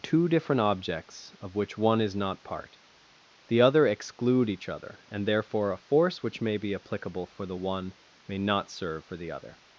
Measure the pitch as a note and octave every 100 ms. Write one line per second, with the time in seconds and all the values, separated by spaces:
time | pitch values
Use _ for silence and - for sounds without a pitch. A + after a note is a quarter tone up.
0 | - D#3+ E3+ D#3+ - C3+ G#2+ F#2+ F#2 E2
1 | - - - - G2 G2 G2+ - A2 A2+
2 | G#2+ G2+ G2 F2+ - - - - _ _
3 | _ _ _ _ - A#2 B2 D3+ B2+ G#2
4 | - - A#2+ B2+ A2+ F#2+ - D#2 - -
5 | - G#2 G2+ G#2+ G#2+ G#2+ G2+ F#2 _ D3
6 | F3+ - A#2 - A2+ G#2 G#2 F#2+ - G#2+
7 | G2 F2+ F2 - F#2+ F#2 F#2 F#2+ F#2 -
8 | - _ - G2 G2+ G2+ - - F2+ D#2+
9 | - E2+ E2+ C#2+ A#1 - _